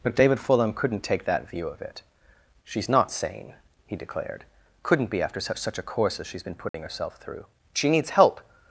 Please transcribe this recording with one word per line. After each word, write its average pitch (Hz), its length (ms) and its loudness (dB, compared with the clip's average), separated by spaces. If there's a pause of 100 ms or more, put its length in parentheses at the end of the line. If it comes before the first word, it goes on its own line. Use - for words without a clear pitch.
But 113 120 0
David 135 240 6
Fulham 117 340 2
couldn't 110 300 -2
take - 220 -2
that 90 240 -2
view 85 180 -6
of 73 120 -10
it. - 220 -12 (640)
"She's - 260 -6
not 127 220 4
sane," - 420 -8 (320)
he 107 100 -8
declared. - 500 -10 (360)
"Couldn't 139 300 2
be 98 100 0
after 80 180 -4
such - 200 -6
such - 180 -6
a 92 60 -8
course - 360 -2
as 80 60 -8
she's 90 160 -12
been 82 140 -10
putting - 260 -8
herself 80 380 -8
through. - 260 -12 (260)
She - 160 0
needs 156 220 2
help." - 320 6 (280)